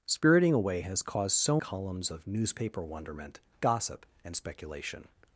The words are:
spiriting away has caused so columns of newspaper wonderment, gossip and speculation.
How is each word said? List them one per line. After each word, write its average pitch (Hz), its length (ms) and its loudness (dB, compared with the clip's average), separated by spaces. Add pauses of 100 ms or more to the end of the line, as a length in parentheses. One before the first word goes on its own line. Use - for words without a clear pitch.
spiriting 170 460 6
away 95 280 2
has 90 220 -4
caused 98 340 0
so 151 240 2
columns 95 540 -4
of 80 160 -10
newspaper 104 580 -4
wonderment, 78 560 -10 (220)
gossip 117 420 0 (200)
and 87 120 -10
speculation. - 720 -10 (280)